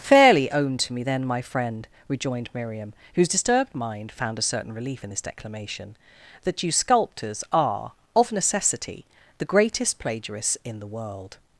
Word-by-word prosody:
"Fairly 260 - +9
own 140 -3 0
to 125 - 0
me, 120 0 -5
then, 130 0 -2
my 125 -1 -3
friend," 115 -4 -5 0.2
rejoined 125 -3 -4
Miriam, 110 -3 -8 0.2
whose 180 0 +4
disturbed 245 +6 +2
mind 110 -4 -7
found 110 -3 -5
a - - -8
certain 110 +1 -1
relief 120 0 -8
in 100 - -11
this 100 0 -5
declamation, 105 -1 -11 0.5
"that 185 0 -3
you 170 - -1
sculptors 155 - +2
are, - - +1 0.2
of 240 +1 +5
necessity, 200 -1 0 0.3
the - - -4
greatest 220 +4 +3
plagiarists 110 -1 -3
in 110 -3 -10
the 105 - -13
world." 105 -3 -11
125 Hz, 160 wpm, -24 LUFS, 110-175 Hz, 0.5 s, Fairly